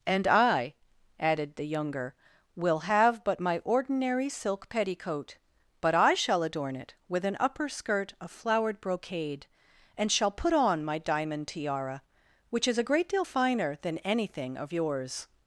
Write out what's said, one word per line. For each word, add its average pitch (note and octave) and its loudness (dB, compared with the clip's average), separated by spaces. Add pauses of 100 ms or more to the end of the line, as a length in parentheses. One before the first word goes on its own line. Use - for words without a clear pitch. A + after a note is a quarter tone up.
"And F#3+ 2
I," F3 4 (460)
added D3+ 0
the D3 -6
younger, D3 -4 (400)
"will E3+ 0
have A3 4
but G3 0
my F3 0
ordinary C4 0
silk G3 -4
petticoat, F#3 -4 (420)
but D#3+ 2
I A3 6
shall F#3+ 0
adorn D3+ -4
it C3 -12 (120)
with F3+ -2
an G3 -2
upper C#4 -2
skirt - -4
of F3 -12
flowered A3 -2
brocade, E3 -6 (500)
and G#3+ 0
shall G3+ 2
put E4+ 0
on G#3 2
my D#3 -2
diamond D3+ -2
tiara, C#3 -6 (480)
which A#3 0
is A#3+ 0
a A#3 -2
great D#4+ 2
deal F#4+ 0
finer B3 0
than D#3+ -4
anything F#3 -4
of C#3+ -8
yours." C#3+ -4 (200)